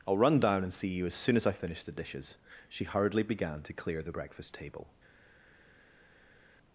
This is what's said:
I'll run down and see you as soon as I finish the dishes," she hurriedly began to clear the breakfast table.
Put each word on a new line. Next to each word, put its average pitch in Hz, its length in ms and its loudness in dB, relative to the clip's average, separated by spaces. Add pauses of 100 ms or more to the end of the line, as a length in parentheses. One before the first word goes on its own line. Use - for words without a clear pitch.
I'll 98 100 4
run 139 220 6
down 101 240 4
and 92 100 -2
see - 160 0
you 90 160 -2
as 87 80 0
soon - 220 4
as 110 100 4
I 104 60 4
finish - 320 -6
the - 80 -10
dishes," - 460 -8 (320)
she - 160 -4
hurriedly 101 380 2
began 92 400 -2
to - 100 -12
clear 80 280 -4
the 80 100 -8
breakfast 73 460 -8
table. - 400 -14 (1800)